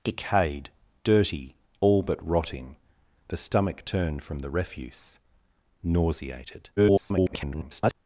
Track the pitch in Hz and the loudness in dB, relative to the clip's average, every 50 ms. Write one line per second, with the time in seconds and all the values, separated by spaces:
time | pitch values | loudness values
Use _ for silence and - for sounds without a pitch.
0 | _ 110 - - - - 104 101 87 78 71 71 69 - _ _ _ _ _ _ | _ -4 -6 -6 -6 0 2 2 2 2 -2 -8 -12 -16 _ _ _ _ _ _
1 | _ 110 107 107 98 - - 73 65 67 - _ _ _ _ _ 98 101 101 98 | _ 4 4 6 4 2 0 -4 -10 -14 -20 _ _ _ _ _ 4 4 4 4
2 | 87 - 82 - - 80 85 85 82 - - 65 64 64 67 _ _ _ _ _ | 2 0 -4 -4 -2 0 0 0 0 0 -8 -10 -12 -14 -18 _ _ _ _ _
3 | _ _ _ _ _ - - 85 - - - 104 98 95 80 - - - - 95 | _ _ _ _ _ -8 -6 -6 -4 0 0 2 2 0 -4 -6 -6 -4 -2 0
4 | 87 82 76 71 - - 80 71 69 71 71 87 90 - - - 64 60 - - | 0 -2 -4 -6 -8 -8 -8 -8 -8 -4 -4 -4 -4 -4 -8 -12 -14 -14 -14 -16
5 | - - - _ _ _ _ _ _ _ _ _ _ _ _ _ - 85 85 87 | -18 -18 -20 _ _ _ _ _ _ _ _ _ _ _ _ _ -2 0 2 2
6 | 82 82 80 - - 65 64 64 65 - - - - - _ 101 104 104 98 98 | 2 2 0 -2 -8 -12 -12 -14 -16 -18 -18 -18 -20 -6 _ 4 6 6 6 4
7 | - - 101 92 92 90 - - - 71 71 78 - 69 - - - 113 - _ | 2 0 0 2 2 0 0 -6 -8 -6 -6 -8 -8 -8 -6 0 0 0 -2 _
8 | _ | _